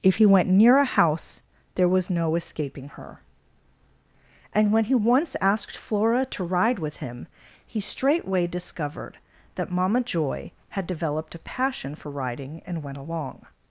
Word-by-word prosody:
If 190 -1 +5
he 220 - +7
went 195 -3 +6
near 220 +8 +7
a 285 - +5
house 165 - +1 0.3
there 180 -1 +3
was 185 0 +1
no 165 -2 0
escaping 145 -4 -5
her. - - -14 1.3
And 210 0 +3
when 225 0 +4
he 255 +5 +1
once 250 +7 +3
asked 200 +2 +1
Flora 230 +5 +1
to 200 - -5
ride 185 +6 +1
with 150 -2 -5
him 120 -4 -8 0.4
he 220 - -4
straightway 200 - +1
discovered 175 -4 -6 0.4
that - - -4
Mama 185 +7 +2
Joy 160 - -2 0.2
had 195 -3 -4
developed 160 -2 -3
a - - -8
passion 255 - -3
for 150 -1 -10
riding 135 +3 -6
and 170 -3 -5
went 140 -1 -8
along. 145 -1 -6
180 Hz, 160 wpm, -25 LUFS, 155-215 Hz, 1.3 s, he